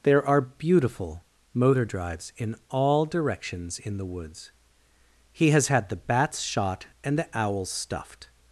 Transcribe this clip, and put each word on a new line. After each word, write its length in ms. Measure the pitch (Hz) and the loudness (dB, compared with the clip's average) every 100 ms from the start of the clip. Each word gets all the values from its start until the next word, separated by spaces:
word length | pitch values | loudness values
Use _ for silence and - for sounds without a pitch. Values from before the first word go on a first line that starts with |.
There 220 | 147 143 139 | 6 4 4
are 140 | 143 | 2
beautiful 840 | 127 _ 156 180 123 - 87 80 _ _ _ | 2 _ 4 4 4 -2 -8 -10 _ _ _
motor 320 | 120 127 131 | 2 4 4
drives 480 | 110 98 87 80 - - | 0 -4 -6 -8 -12 -8
in 180 | 110 113 _ | -8 -8 _
all 340 | 131 139 147 | 0 2 2
directions 760 | 156 175 143 95 - 90 87 - | 0 -2 -2 -4 -8 -10 -10 -10
in 200 | 107 98 | -8 -6
the 80 | 95 | -6
woods. 460 | 90 78 80 - _ _ _ _ _ _ _ _ | -8 -12 -16 -20 _ _ _ _ _ _ _ _
He 200 | - 160 | 0 4
has 180 | 147 - | 4 4
had 220 | 135 104 | 0 0
the 80 | 101 | -8
bats 420 | - 120 151 - | -2 0 0 -2
shot 460 | - - 98 92 - _ | -6 -2 -2 -4 -12 _
and 140 | 139 147 | -4 -2
the 100 | - | -2
owls 380 | 113 107 98 92 | -2 -2 -2 -4
stuffed. 560 | - - - - - - _ _ | -8 -8 -8 -10 -20 -20 _ _